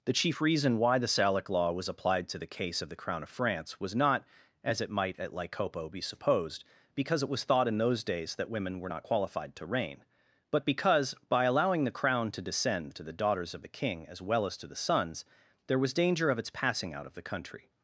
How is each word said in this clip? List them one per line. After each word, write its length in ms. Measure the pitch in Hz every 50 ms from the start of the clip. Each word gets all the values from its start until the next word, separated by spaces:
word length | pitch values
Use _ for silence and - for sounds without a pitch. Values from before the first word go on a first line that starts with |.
| _
The 80 | - 127
chief 280 | - - 175 143 -
reason 380 | 156 156 165 151 139 135 117 107
why 180 | 113 120 127
the 80 | 131 120
Salic 420 | 110 - 123 101 101 98 95 -
law 240 | - 95 87 87 85
was 160 | 87 90 92
applied 400 | 98 87 - - 92 92 92 90 -
to 100 | - 85
the 80 | 85
case 340 | - - - 101 87 85 -
of 80 | 90 71
the 60 | 82
crown 260 | - - - 90 82
of 80 | 73 -
France 500 | - - 123 117 98 78 71 - - -
was 160 | 101 92 101
not, 300 | 120 143 143 131 117 - _ - - _ _ _ _ -
as 180 | - 113 -
it 80 | 113 92
might 300 | 104 101 95 95 90 -
at 120 | 92 -
lycopo 600 | - 90 87 85 - - 101 90 - 87 80 78
be 100 | - 92
supposed, 640 | - - - _ - 147 135 101 85 78 - - - _ - _ _ _ _
because 260 | - 139 - 165 147
it 80 | 135 131
was 140 | 139 120 -
thought 240 | - 135 127 131
in 100 | 120 107
those 260 | 107 113 123 123 110 -
days 320 | - 90 87 82 80 -
that 140 | - 95 -
women 300 | 113 107 95 92 92 90
were 100 | 87
not 180 | 92 82 78
qualified 540 | - - 120 107 98 90 - - 76 71 -
to 80 | - 82
reign, 400 | 82 113 131 107 73 69 - _ _ _ _ _ _ _ _ _ _
but 160 | - 151 -
because, 480 | 151 135 - - 196 170 151 135 - - - _ _
by 160 | 127 123 127
allowing 380 | 127 127 143 170 190 185 160 143
the 120 | 117 -
crown 340 | - - 135 127 120 113 107
to 100 | - -
descend 520 | 90 92 90 - - 127 104 87 78 71 69
to 100 | - 80
the 80 | 80
daughters 420 | 82 92 104 104 101 90 87 - -
of 100 | 82
the 60 | - 85
king 360 | - - 147 123 90 80 80 82
as 120 | 90 -
well 260 | 92 95 117 117 101
as 100 | 92 -
to 100 | - -
the 100 | - -
sons, 480 | - - - 170 135 90 82 78 - - _ _ _ _ _ _ _ _ -
there 100 | 131 131
was 140 | 135 127
danger 360 | 127 170 175 180 180 156 165 151
of 100 | 127 113
its 120 | 107 -
passing 420 | - - - 127 110 - - 87
out 140 | 73 71 71
of 80 | 69 -
the 80 | 87
country. 460 | 82 - - 87 76 - - - _ _ _ _